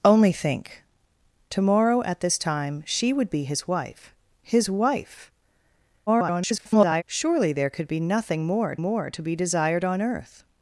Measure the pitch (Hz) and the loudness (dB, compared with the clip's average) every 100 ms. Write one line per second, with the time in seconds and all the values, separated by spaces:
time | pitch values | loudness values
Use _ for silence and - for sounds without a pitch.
0 | 202 220 208 165 156 123 - - _ _ | 6 6 4 2 -4 -4 -8 -20 _ _
1 | _ _ _ _ _ - 196 202 226 240 | _ _ _ _ _ -2 2 4 4 2
2 | 208 175 180 - 175 147 143 147 147 - | -2 -2 -2 -2 -2 -4 -4 -8 -6 -2
3 | 240 277 226 151 139 147 - 175 131 - | 0 0 -2 -2 -2 -6 -4 -4 -6 -14
4 | - _ _ _ - 233 196 196 247 277 | -20 _ _ _ 0 0 2 0 0 -2
5 | - - - _ _ _ _ _ _ _ | -6 -20 -20 _ _ _ _ _ _ _
6 | - 226 175 175 185 - - 220 185 160 | 0 2 2 -2 -2 -6 2 4 6 2
7 | - - 320 339 180 147 139 - 151 160 | -2 -4 0 2 2 0 -2 -4 -6 -4
8 | 165 214 - 160 160 202 190 - 175 220 | -2 -2 -2 -4 -2 -2 -2 -4 -4 -4
9 | 143 - 165 165 180 170 156 170 185 185 | -6 -8 -6 -4 -2 0 0 0 -2 -2
10 | 226 208 - - _ _ | -4 -6 -10 -20 _ _